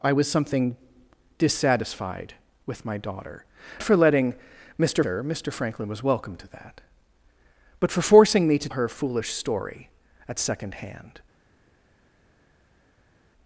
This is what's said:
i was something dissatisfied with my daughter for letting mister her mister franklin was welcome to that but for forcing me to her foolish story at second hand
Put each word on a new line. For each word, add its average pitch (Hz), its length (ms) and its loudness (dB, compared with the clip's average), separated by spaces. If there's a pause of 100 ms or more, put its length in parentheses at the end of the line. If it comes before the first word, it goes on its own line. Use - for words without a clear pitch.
i 139 100 2
was 143 160 2
something 131 460 0 (640)
dissatisfied 107 960 -2 (320)
with - 200 -10
my 107 120 -6
daughter 98 480 -12 (380)
for 214 140 4
letting 143 380 4 (440)
mister 160 240 2
her 95 200 -2
mister 147 300 -6
franklin 113 380 -6
was 107 120 -10
welcome 117 360 -2
to - 120 -20
that - 320 -20 (960)
but 175 120 0
for 175 100 -2
forcing 208 460 8
me 147 100 4
to 139 120 -6
her 123 200 -2
foolish 123 440 -4
story - 560 -6 (400)
at 123 100 -8
second 104 360 -6
hand - 460 -16 (2250)